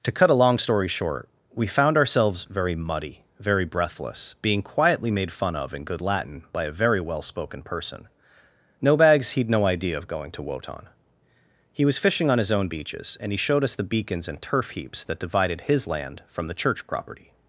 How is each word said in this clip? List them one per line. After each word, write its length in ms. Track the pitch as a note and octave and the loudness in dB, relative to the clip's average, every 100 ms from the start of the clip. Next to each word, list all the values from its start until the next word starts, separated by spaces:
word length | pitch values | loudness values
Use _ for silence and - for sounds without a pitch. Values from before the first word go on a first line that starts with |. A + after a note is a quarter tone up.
To 80 | - | -4
cut 200 | - F3+ | 4 6
a 40 | |
long 220 | C3 B2+ A#2+ | 8 6 4
story 300 | - G#2+ F#2 | 2 0 0
short, 420 | - E2+ C2+ - _ _ | -2 -2 -4 -10 _ _
we 140 | - G#2+ | -4 0
found 280 | - C#3+ | 4 4
ourselves 520 | D#3 C#3 B2+ G#2+ F#2 - | 4 2 2 2 0 -6
very 240 | G2 F2+ | -4 -2
muddy, 480 | E2 E2 D#2 D2+ - _ _ | -2 -4 -6 -6 -14 _ _
very 260 | G2+ G2+ | 0 0
breathless, 680 | E2+ F2 E2+ - B1+ - - - | 0 -2 -2 -4 -10 -8 -10 -2
being 220 | A2 G2+ | 0 0
quietly 480 | - - E3 D#3+ A#2 | -2 2 2 2 0
made 200 | G2+ F#2 | 0 -2
fun 240 | - F#2+ | -2 -4
of 200 | D#2 C#2 | -2 -6
in 80 | C#2+ | -8
good 180 | D2+ F2 | -8 -4
Latin 400 | F#2 G2 C#2 C#2+ - | -2 -2 -4 -12 -8
by 120 | F2 | -6
a 80 | D#2 | -6
very 280 | E2 A2+ G2+ | 0 2 2
well 220 | E2 D#2 | -2 -6
spoken 400 | - - D2+ - | -6 -8 -8 -10
person. 460 | - E2+ - - - _ _ _ _ _ _ _ | -8 -8 -8 -12 -18 _ _ _ _ _ _ _
No 160 | C3+ D3 | 2 8
bags 340 | D#3+ D3+ - | 8 8 4
he'd 160 | - A2+ | 0 2
no 200 | A2 G2 | 4 4
idea 280 | F2+ F#2 | 2 0
of 120 | D2+ - | -2 -6
going 240 | D#2+ D2+ | -8 -8
to 100 | - | -10
Wotan. 460 | C#2+ C2+ - G1+ - _ _ _ _ _ _ _ _ | -8 -8 -8 -14 -16 _ _ _ _ _ _ _ _
He 140 | - | 0
was 140 | C#3+ C3 | 2 4
fishing 320 | G3+ - D#3 | 2 2 2
on 80 | B2 | 2
his 120 | G2+ | 4
own 160 | G#2 F#2+ | 2 0
beaches, 520 | D#2+ D2 - - - | -4 -8 -8 -8 -6
and 140 | G#2+ | -4
he 20 | G2+ | -4
showed 260 | - C#3+ | 0 2
us 140 | C#3 - | 2 -2
the 80 | |
beacons 420 | G2 A2+ G#2 F2 E2 | -2 -2 0 -4 -4
and 140 | D2+ | -10
turf 300 | - C3+ - | -2 -2 -2
heaps 340 | - C2+ - | -8 -6 -8
that 160 | - E2 | -6 -6
divided 420 | F2 G2 F#2 E2 | -2 0 0 -2
his 240 | - C#3+ E2+ | 0 0 0
land 360 | D#2 C#2 C#2 - | -4 -6 -12 -10
from 180 | - E2 | -8 -6
the 60 | |
church 340 | E2 C3+ - - | -2 -2 -2 -6
property. 460 | - - - _ _ | -8 -8 -18 _ _